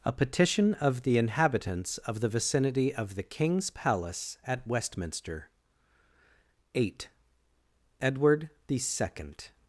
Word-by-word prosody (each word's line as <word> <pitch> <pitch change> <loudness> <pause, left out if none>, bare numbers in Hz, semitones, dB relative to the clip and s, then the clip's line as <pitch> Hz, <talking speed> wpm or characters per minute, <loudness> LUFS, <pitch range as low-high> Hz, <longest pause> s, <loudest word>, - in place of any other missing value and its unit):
A - - 0
petition 185 - +4
of 135 -5 0
the 125 -3 +4
inhabitants 110 - +1
of 110 -1 -6
the 120 - +2
vicinity 135 +3 +2
of 110 -4 -6
the 100 0 -6
King's 170 - 0
Palace 85 -4 -2
at 130 -1 -4
Westminster 85 -9 -5 1.2
(eight - - -2 0.9
Edward 150 +4 +4 0.2
the 135 - 0
Second.) 115 - -4
125 Hz, 110 wpm, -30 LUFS, 110-150 Hz, 1.2 s, petition